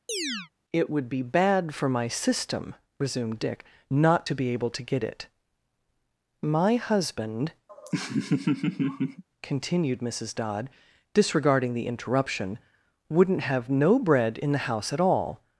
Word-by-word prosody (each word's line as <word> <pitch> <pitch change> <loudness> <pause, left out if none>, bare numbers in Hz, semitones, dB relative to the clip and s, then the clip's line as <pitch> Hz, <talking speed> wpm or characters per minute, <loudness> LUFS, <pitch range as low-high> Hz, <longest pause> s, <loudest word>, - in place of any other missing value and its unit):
"It 165 - +2
would 145 -4 -2
be 130 +1 -3
bad 175 +4 +3
for 140 - -1
my 120 -2 0
system," 255 - -1 0.2
resumed 120 -5 -3
Dick, - - -4 0.3
"not 160 +5 +4
to 150 - -2
be 135 -2 -1
able 120 -1 -1
to 130 -2 -8
get 135 -2 -1
it." - - -6 1.1
"My 175 +10 +3
husband," 145 - -1 1.9
continued 140 -1 -1
Missus 115 -3 -5
Dodd, 110 +1 -5 0.4
disregarding 145 -11 +4
the 120 -1 -4
interruption, 120 -3 -2 0.5
"wouldn't 185 +3 +5
have 130 -2 -1
no 150 - +5
bread 125 - +3
in 145 -1 -1
the 140 -2 -1
house 110 +2 -2
at 145 - 0
all. 180 -4 +2
135 Hz, 125 wpm, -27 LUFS, 120-165 Hz, 1.9 s, wouldn't